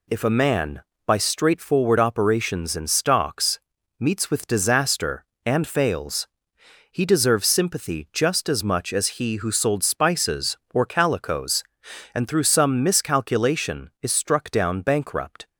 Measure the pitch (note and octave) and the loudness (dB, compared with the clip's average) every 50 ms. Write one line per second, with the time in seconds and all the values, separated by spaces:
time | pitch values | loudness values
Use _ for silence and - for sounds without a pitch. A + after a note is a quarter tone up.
0 | _ _ A#2 A2 - A2+ A2+ B2 C3+ C#3+ B2 F2+ D#2 D2 C#2+ D2 _ _ _ _ | _ _ -6 -2 0 0 2 2 2 2 2 0 -2 -4 -8 -12 _ _ _ _
1 | _ - A2 G#2 - - - - D3+ D#3+ E3 - - - D3 C#3 B2+ A#2 A2+ A2+ | _ 0 0 2 2 -2 -2 0 0 0 0 0 -2 0 0 2 4 4 4 4
2 | A2+ A#2 - A#2 G2+ G#2 A2 A#2 - - G2+ F2+ E2 D#2+ - E2 D#2 D#2 - - | 4 2 2 2 2 2 2 2 0 -4 -4 -4 -4 -4 -6 -6 -4 -2 -2 0
3 | - C#3+ C3+ A2+ D2+ D2+ - - - - - - _ _ _ _ _ _ _ _ | 2 2 2 2 2 -2 -4 -4 -2 -2 -2 -4 _ _ _ _ _ _ _ _
4 | A#2 D3+ G3+ - - - D3+ - - - A#2+ G#2+ F#2 A2 A#2+ C3+ C#3 C3 - - | 0 0 0 0 -2 -4 -4 -4 -2 -2 -2 0 2 2 2 2 2 0 -2 -2
5 | E2+ D2 C2+ - _ _ _ _ _ A#2 C3 D#3+ D#3+ - - D3 C#3 A#2+ F2+ C#2+ | -2 -4 -6 -6 _ _ _ _ _ -2 0 0 -2 -2 -2 0 0 0 0 -2
6 | D2 D2 - - - _ _ _ _ _ _ _ _ - - - _ _ _ - | -6 -6 -6 -8 -8 _ _ _ _ _ _ _ _ -20 -20 -20 _ _ _ -4
7 | F#3+ F3 G3+ D3+ A#2+ B2+ A#2 G#2 - - - - F3+ F3 - D3 - - E2+ D#2 | 2 4 4 4 6 2 2 2 2 2 2 2 0 0 -4 -8 -6 -6 -6 -6
8 | D2+ _ - - D3+ E3 F#3 - - - D3 G#2 G#2 G2+ F#2 F2 - - F#2+ G2 | -8 _ -2 0 0 0 0 -2 -2 -2 -2 -2 0 0 0 0 -2 -2 -2 -2
9 | G2 - - - B2+ A#2 A2 G#2 G2+ A2 G#2 - - A#2 G#2 G2 - - - _ | -2 -2 -4 -4 -4 -4 -4 -4 -4 -2 -2 0 0 0 0 2 0 -2 0 _
10 | D3 E3+ F3 - - - D#2 C#2 C#2+ - - _ _ _ - A#2+ B2 _ - E3+ | 2 2 2 0 -2 -2 -2 -4 -4 -6 -6 _ _ _ 0 0 0 _ 2 0
11 | F3 E3+ B2 F#2 - - E2 C#2+ C2 - - - - _ _ _ _ - - - | 2 2 0 -2 -4 -4 -4 -4 -2 -4 -4 -4 -4 _ _ _ _ -18 -18 -18
12 | - - _ A#2 B2 - D3+ D#3 C#3+ - - D#3+ D3 C#3 C3 B2 C3 F3 G3 - | -18 -6 _ -4 -4 0 0 0 2 2 4 4 4 2 2 2 2 2 2 0
13 | - - D3 C3+ - - B2 A2 A2 C3 D#3 D#3+ - - D#2+ C#2 C2+ D#2 _ _ | 0 0 -2 -2 0 0 0 2 2 2 0 0 -4 -6 -6 -8 -10 -16 _ _
14 | - A#2+ - - - - D3+ D3+ _ - - A2 F#2 E2+ F2+ G2 F#2 C3+ C#3 D3 | -6 -2 -2 -2 0 0 0 0 _ -2 0 0 0 2 0 0 0 0 0 0
15 | C#3 - - D2+ C2+ - _ - - _ _ | -2 -4 -6 -6 -6 -6 _ -20 -20 _ _